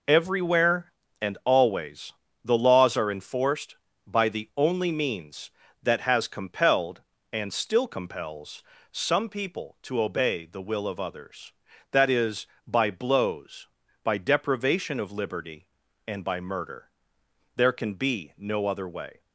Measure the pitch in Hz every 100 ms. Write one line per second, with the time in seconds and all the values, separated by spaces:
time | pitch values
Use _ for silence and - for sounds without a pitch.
0 | - 156 170 190 175 170 170 175 - _
1 | _ _ 104 101 - 131 123 95 73 76
2 | - _ _ _ 110 117 123 127 127 123
3 | 104 98 - - 131 147 - - _ _
4 | - 110 113 107 107 - 156 180 180 156
5 | 147 101 76 - - _ _ _ 120 117
6 | 127 120 - - 95 - 165 107 85 87
7 | _ _ _ 110 101 - - 220 262 -
8 | 90 92 80 76 76 - _ - _ -
9 | - 175 226 208 196 - 78 _ - 127
10 | 107 113 127 90 82 95 95 107 101 92
11 | 90 78 71 - - _ _ - _ 139
12 | 131 123 113 107 - _ - 117 110 92
13 | 123 135 107 78 - - - _ _ _
14 | 113 107 92 143 - 127 131 185 - 135
15 | 98 101 98 87 80 78 _ _ _ _
16 | - 101 90 90 92 95 80 64 _ _
17 | _ _ _ _ _ - 123 123 110 92
18 | 135 113 76 _ 101 104 101 95 92 85
19 | 71 - _